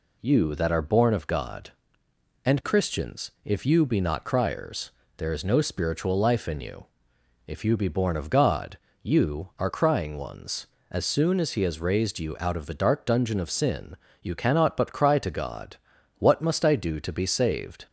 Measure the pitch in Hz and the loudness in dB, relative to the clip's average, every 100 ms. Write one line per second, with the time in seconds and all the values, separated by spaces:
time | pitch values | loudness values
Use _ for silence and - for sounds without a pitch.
0 | _ _ 120 139 80 73 82 85 78 107 | _ _ 2 4 4 2 2 2 4 4
1 | 120 104 - 80 62 50 - _ _ _ | 4 2 0 -4 -4 -10 -16 _ _ _
2 | _ _ _ _ - 143 - 208 - - | _ _ _ _ 0 0 2 0 0 -4
3 | 62 - - _ - 104 127 165 143 107 | -6 -8 -14 _ -4 -2 2 2 4 2
4 | 90 76 - 127 104 50 50 - - _ | 0 -2 0 0 0 -4 -8 -12 -14 _
5 | _ - 80 78 90 127 151 - 82 82 | _ -6 -4 -2 2 2 0 -2 -2 0
6 | 95 95 110 120 - 76 57 50 - _ | 0 2 2 2 -2 -6 -8 -12 -18 _
7 | _ _ _ _ - 76 107 110 95 87 | _ _ _ _ -12 -4 0 0 0 0
8 | 92 80 73 135 131 71 50 - _ _ | 0 0 0 4 4 2 -6 -16 _ _
9 | - 156 85 73 90 - 95 - 160 135 | 0 2 2 -2 -10 -4 -4 0 2 2
10 | 76 76 65 50 - - - _ _ 90 | -2 -6 -10 -12 -10 -12 -12 _ _ -6
11 | - - 165 190 160 - 92 80 85 104 | -2 0 2 2 0 0 0 0 0 2
12 | 110 - 78 - 90 85 71 71 98 143 | 0 -2 -6 -4 -4 -4 -6 0 2 2
13 | - 120 113 104 85 - 143 69 50 - | 0 0 2 -2 -2 -2 -2 -2 -8 -18
14 | _ _ 82 85 117 156 160 - 117 - | _ _ -8 -2 0 2 2 0 -4 2
15 | 143 147 92 76 65 55 52 - _ _ | 2 4 0 -4 -6 -8 -14 -18 _ _
16 | _ _ 104 - 160 - 156 139 82 78 | _ _ 4 4 0 2 2 2 0 -4
17 | 82 82 92 - 123 69 50 - - | -6 -4 -4 0 0 0 -8 -16 -20